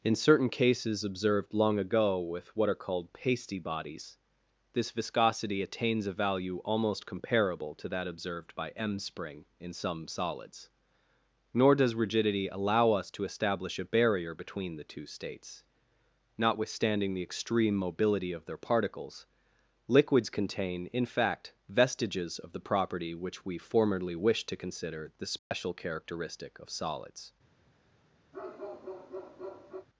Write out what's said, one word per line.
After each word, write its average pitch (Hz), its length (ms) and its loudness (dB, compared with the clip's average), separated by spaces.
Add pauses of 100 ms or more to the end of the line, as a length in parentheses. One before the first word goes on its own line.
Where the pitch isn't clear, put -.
In 92 120 4
certain 143 340 6
cases 117 540 2
observed 101 500 0
long 107 240 4
ago 101 400 2
with 85 400 -6
what 107 120 4
are 95 120 0
called 90 320 -4
pasty 117 460 -2
bodies, 78 580 -8 (560)
this 117 160 -2
viscosity 110 720 0
attains 110 460 0
a 98 40 0
value 92 540 -2
almost 110 400 0
comparable 90 720 0
to - 120 -12
that 90 200 -4
observed 85 480 -8
by 80 140 -6
M. 104 280 -4
Spring 78 480 -10 (140)
in 87 140 -10
some 80 340 -4
solids. 76 640 -8 (800)
Nor 135 220 8
does 131 180 4
rigidity 107 540 2
allow 107 460 4
us 95 180 0
to 101 140 -4
establish 92 520 -2
a 90 80 -4
barrier 101 480 2
between 87 420 -6
the 73 80 -10
two - 220 -12
states. - 560 -12 (760)
Notwithstanding 107 760 2
the 92 100 -2
extreme 110 520 2
mobility 95 560 0
of 82 160 -8
their 80 100 -8
particles, 98 680 -4 (600)
liquids 127 440 6
contain, 90 600 -4
in 127 140 0
fact, 110 480 -2 (160)
vestiges 101 680 0
of 85 140 -14
the 90 120 -8
property 90 480 0
which 87 320 -8
we 87 140 -4
formerly 95 560 2
wished 104 340 2
to 98 60 -4
consider 80 640 -8
the - 80 -6
special - 460 -6
characteristic 82 840 -8
of - 140 -18
solids. - 600 -8 (2750)